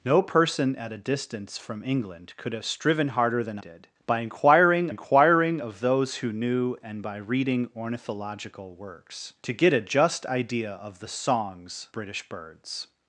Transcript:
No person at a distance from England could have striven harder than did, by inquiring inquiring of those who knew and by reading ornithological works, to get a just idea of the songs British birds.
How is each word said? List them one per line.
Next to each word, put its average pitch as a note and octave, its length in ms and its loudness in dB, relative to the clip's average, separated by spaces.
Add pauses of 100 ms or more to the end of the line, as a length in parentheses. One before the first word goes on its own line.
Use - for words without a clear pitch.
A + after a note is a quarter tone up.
No D#3 200 6
person D#3 540 2
at A2+ 140 -8
a G#2+ 60 -8
distance G#2+ 640 -4
from G#2+ 240 -10
England G2 520 -4
could - 180 -6
have A2 120 -8
striven D3+ 440 0
harder A#2+ 340 2
than G#2+ 160 -6
did, E2+ 320 -16 (180)
by A#2 140 0
inquiring E3+ 680 4
inquiring E3 720 4
of G#2+ 220 -8
those C3 360 2
who A#2+ 140 -4
knew B2 540 0
and G#2+ 180 -10
by G#2 140 -8
reading B2 580 0
ornithological G#2 1000 -8
works, F2+ 580 -16 (120)
to B2+ 100 -4
get E3 180 4
a B2+ 80 4
just D3 460 0
idea A#2+ 460 -4
of F#2+ 280 -14
the A2 80 -14
songs F#2+ 840 -4
British G2+ 360 -10
birds. - 580 -12 (220)